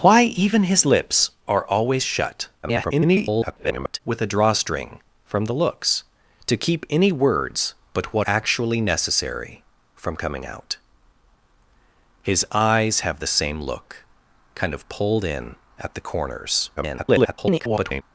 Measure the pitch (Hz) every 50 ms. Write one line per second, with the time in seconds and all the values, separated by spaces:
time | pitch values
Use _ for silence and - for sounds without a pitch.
0 | - 185 214 240 240 233 - 175 190 208 214 220 196 175 190 180 - 143 120 85
1 | - - - - - - _ _ _ - 104 95 - - 98 107 113 123 131 131
2 | - - - - - - - - - - _ _ - - 117 - - - - 147
3 | 139 165 185 202 - - 107 113 113 - - - - - - 64 67 - - -
4 | _ 120 117 - 113 98 98 101 107 110 107 - - - 80 69 64 - - -
5 | _ _ _ _ _ _ - 101 107 113 120 143 170 135 - _ - - - -
6 | - _ _ _ _ _ _ _ - - 123 107 - - 170 160 - - 147 160
7 | 190 202 175 131 135 135 98 71 67 - - - - - - _ _ _ _ 98
8 | 90 - - 110 101 - 101 110 - - - - 120 113 117 117 110 98 82 80
9 | - - - - - 64 62 60 58 - - - _ _ _ _ _ _ _ -
10 | - 92 82 78 82 78 71 65 65 62 - - _ _ - - _ _ _ _
11 | _ _ _ _ _ _ _ _ _ _ _ _ _ _ _ _ _ _ _ _
12 | _ _ _ _ _ - 98 87 - - - 104 110 110 110 113 110 110 107 -
13 | - 90 76 71 78 - - - 80 73 73 78 73 65 62 - - _ - -
14 | - _ _ _ _ _ _ _ _ _ _ - - 85 73 71 - _ - -
15 | 104 104 110 110 98 82 73 65 58 58 58 _ _ _ _ - - - _ -
16 | _ - - 87 73 65 58 - - - - - - - _ 73 71 76 67 62
17 | 85 - 117 - 120 - - - - 202 180 - - 120 110 107 98 - - 69
18 | - _